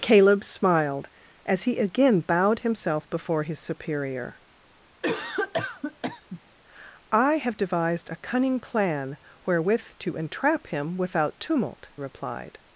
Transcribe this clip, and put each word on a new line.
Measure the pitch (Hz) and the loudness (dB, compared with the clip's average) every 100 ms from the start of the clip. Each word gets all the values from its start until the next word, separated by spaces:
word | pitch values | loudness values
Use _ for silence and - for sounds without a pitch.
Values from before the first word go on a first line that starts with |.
Caleb | - 214 196 202 | 8 8 8 6
smiled | - - 190 165 147 139 - - - - | 0 0 2 2 0 -4 -10 -20 -20 -12
as | - 190 | -4 -2
he | - 240 | 0 0
again | 208 - 269 190 | 0 4 4 4
bowed | - 170 196 214 | 2 2 4 2
himself | 233 226 175 151 - | 0 -2 -2 -2 -4
before | 165 - 160 | -8 -2 -2
his | 151 156 | -2 -6
superior. | - 156 - 147 139 131 123 - _ _ _ _ - _ - - - - - - - - 294 - - 932 - 175 _ _ - - - - - | -8 -8 -4 -4 -4 -6 -8 -14 _ _ _ _ -20 _ -4 -4 -4 -4 -2 -4 -6 -8 -10 -6 -8 -8 -14 -16 _ _ -20 -20 -20 -20 0
"I | 220 269 311 | 2 4 2
have | 247 214 | -2 -4
devised | 185 175 165 170 - | -2 0 0 -2 -6
a | 165 | -12
cunning | - 254 262 254 | -4 0 0 -2
plan | - 226 196 147 135 147 - - - | -2 0 0 0 -4 -10 -16 -8 0
wherewith | 170 165 233 - - | 2 2 0 -2 -8
to | 185 - | -6 -4
entrap | 160 - 277 320 - | -6 0 0 0 -2
him | 147 151 180 | -6 -4 -4
without | 180 170 151 - | -2 0 0 -2
tumult," | - 311 151 - - | -2 0 0 -6 -20
replied. | - 135 - 131 120 123 - _ | -12 -12 -8 -8 -8 -10 -16 _